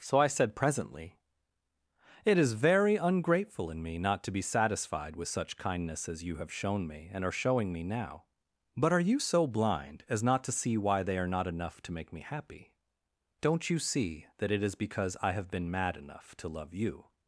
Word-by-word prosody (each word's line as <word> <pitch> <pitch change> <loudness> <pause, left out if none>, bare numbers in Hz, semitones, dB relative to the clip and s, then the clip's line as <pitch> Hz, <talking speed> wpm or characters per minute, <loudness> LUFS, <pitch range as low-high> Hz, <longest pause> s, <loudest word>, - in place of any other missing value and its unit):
So 135 - +3
I 145 - +9
said 135 -6 +2
presently, 135 - -2 1.1
"It 205 -4 +7
is 120 -5 +3
very 200 +5 +7
ungrateful 175 - +2
in 80 0 -8
me 80 0 -6
not 100 +2 +1
to - - -5
be 100 0 -1
satisfied 95 -8 0
with 85 0 -7
such - - -4
kindness 85 -3 -4
as 85 0 -8
you 85 -2 -6
have 80 0 -9
shown 100 -3 -2
me, 75 +2 -13
and 95 -1 -5
are 90 - -1
showing 125 -7 +2
me 85 -1 -6
now. 110 +7 -6 0.5
But 160 +2 +3
are 175 -1 +5
you 240 +8 +4
so 170 - +4
blind 105 - -1
as 110 -1 0
not 130 +1 +3
to 130 - -3
see 120 -2 +1
why 100 -2 +2
they 95 -1 -1
are 90 - -1
not 90 0 -1
enough 85 -1 -6
to 90 - -9
make 80 -2 -9
me - - -11
happy? - - -11 0.7
Don't 165 +4 +2
you 170 -2 +2
see 115 - -1
that 105 -1 -1
it 105 0 +1
is 100 -2 -1
because 100 -3 -3
I - - +2
have 95 -3 -6
been 90 -1 -4
mad 90 -2 -1
enough 70 0 -17
to - - -8
love 80 0 -10
you?" 105 +4 -4
100 Hz, 210 wpm, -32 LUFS, 85-130 Hz, 1.1 s, I